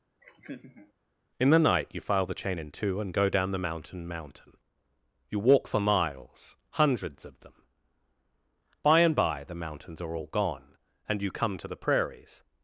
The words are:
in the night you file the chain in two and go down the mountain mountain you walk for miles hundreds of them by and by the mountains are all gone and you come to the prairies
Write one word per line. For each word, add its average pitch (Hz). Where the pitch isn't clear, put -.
in 131
the 160
night 92
you 90
file 95
the 92
chain 92
in 78
two 98
and 95
go 98
down 95
the 95
mountain 85
mountain 80
you 107
walk 127
for 107
miles 82
hundreds 113
of -
them -
by 156
and 165
by 76
the 85
mountains 80
are 82
all 78
gone 82
and 107
you 98
come 101
to -
the 85
prairies 76